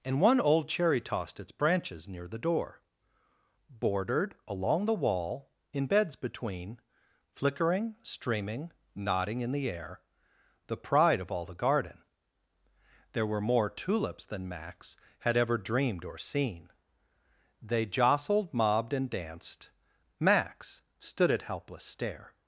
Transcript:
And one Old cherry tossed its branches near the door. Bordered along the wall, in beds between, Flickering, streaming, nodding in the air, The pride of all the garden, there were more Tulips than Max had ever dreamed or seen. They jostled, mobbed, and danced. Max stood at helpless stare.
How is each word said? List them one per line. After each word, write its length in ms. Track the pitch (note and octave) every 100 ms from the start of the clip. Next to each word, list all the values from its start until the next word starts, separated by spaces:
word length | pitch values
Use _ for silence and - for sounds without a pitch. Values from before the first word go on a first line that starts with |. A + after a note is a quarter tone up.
And 160 | C3 C3+
one 200 | G3 C4
Old 280 | D3+ D#3+ D3
cherry 320 | - E3+ C3+
tossed 400 | - G2+ E2+ -
its 120 | F#2+
branches 560 | - D3+ F3+ - E2 E2+
near 200 | F2+ F2
the 120 | A2+
door. 420 | E3 D#3+ F2 - _ _ _ _ _ _ _ _ _
Bordered 640 | A#2 A#2 G2 F#2+ C3 G3+ - -
along 380 | G2 F#2+ D#3+
the 100 | G#3
wall, 560 | G#3+ B2+ F#2 E2+ C3 - _ _
in 140 | C#3+
beds 300 | C3+ G3+ F#3+
between, 640 | - B2 - A2+ F2+ F2+ A#2+ _ _ _ _ _
Flickering, 640 | - C#3 C#3 E3 F#3+ A3+ G#3+
streaming, 720 | - - - G#2+ G2+ A#2 E3 _ _
nodding 460 | G2+ G2+ F#2 F#2 A#2+
in 100 | A#2+
the 180 | C#3+ C3
air, 320 | F2 D#2+ F#2 _ _ _ _ _ _ -
The 100 | A2
pride 440 | - C#3+ E3+ A2+
of 100 | F2+
all 140 | F#2
the 100 | E2+
garden, 480 | F2 B2 D3 - - _ _ _ _ _ _ _ _ _ - _
there 140 | A#2 G#2+
were 140 | G#2+
more 300 | G#2+ B2 G#2
Tulips 560 | - - A3 G#2+ E2 -
than 200 | G2 F#2
Max 480 | E2+ E2 - - - _ _
had 140 | A#2+
ever 220 | A#2 A#2 A#2
dreamed 480 | G2 A#2+ C#3 F#2
or 140 | E2+ E2
seen. 500 | - C#3+ C3+ F2 - _ _ _ _ _ _ _ _ _
They 260 | A2 A#2 A2
jostled, 680 | A2 B2 C#3+ - G#3 F#3
mobbed, 400 | A#2+ G#2+ A2 A#2
and 160 | C3+ C3
danced. 640 | G2 E2 E2 - - - _ _ _ _ _
Max 640 | E3+ G3 F#2+ - - - _ _
stood 320 | - - F3
at 100 | A#2
helpless 440 | - F#2 - E2+
stare. 500 | - - A#2 D2+ - _